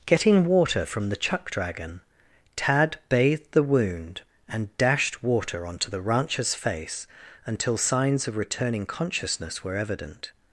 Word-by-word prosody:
Getting 185 +2 +6
water 175 -4 +3
from 105 -2 -4
the 100 - -2
chuck - - -2
dragon, 85 +2 -6 0.5
Tad 150 +3 +3
bathed 145 +4 +3
the 155 - +6
wound 95 - -1 0.3
and 110 -1 -6
dashed 130 +1 +2
water 100 -8 -1
onto 85 0 -4
the 100 -2 -5
rancher's 125 - 0
face 80 0 -5 0.4
until 115 +1 -2
signs 135 +3 +2
of 115 -2 -6
returning 110 0 -2
consciousness 165 - -4
were 95 +1 -5
evident. 105 -2 -7
120 Hz, 135 wpm, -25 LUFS, 100-140 Hz, 0.5 s, Getting